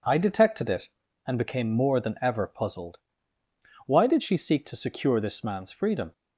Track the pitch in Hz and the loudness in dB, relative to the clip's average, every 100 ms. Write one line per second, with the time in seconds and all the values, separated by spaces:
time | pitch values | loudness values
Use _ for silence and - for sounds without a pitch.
0 | - 151 196 202 220 - 113 90 - _ | 2 2 2 4 4 4 -4 -4 -6 _
1 | _ _ - 127 - 127 113 113 139 131 | _ _ -6 -4 -2 -2 0 0 2 2
2 | 113 - 127 113 95 - 104 - 85 - | -2 -2 -2 -2 -4 -4 -6 -6 -12 -14
3 | _ _ _ _ _ _ _ - - 143 | _ _ _ _ _ _ _ -20 2 4
4 | 247 320 - 180 - 147 - - 127 - | 4 2 2 -2 2 0 -2 -6 -6 0
5 | 139 117 101 - 110 98 92 - 208 180 | 2 2 0 -4 -6 -8 -10 -4 -2 -2
6 | 85 _ _ | -6 _ _